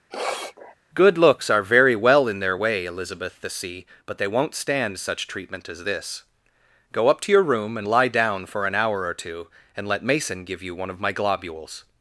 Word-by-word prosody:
Good 190 0 +6
looks 165 - +5
are 105 -1 +4
very 120 +3 +6
well 125 +4 +5
in 100 -2 -5
their 95 -1 0
way, 110 -2 -1
Elizabeth; 90 0 -9
the - - -9
sea 90 0 -9 0.2
but - - -9
they - - -2
won't 125 +9 -2
stand 125 -10 -2
such - - -5
treatment - - -11
as - - -13
this. - - -6 0.7
Go - - +2
up - - +2
to 205 - -3
your 200 -1 +7
room 110 - -2
and 105 -1 -7
lie 125 +4 +4
down 110 -6 0
for 100 - -5
an 100 - -3
hour 105 -3 0
or 85 - -3
two, 85 0 -11 0.3
and 100 0 -9
let 100 +1 -2
Mason 135 -9 -1
give 95 -1 -10
you 90 -2 -10
one 95 0 -8
of 95 +1 -11
my 100 - 0
globules." 90 -6 -5
100 Hz, 205 wpm, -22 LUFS, 95-120 Hz, 0.7 s, your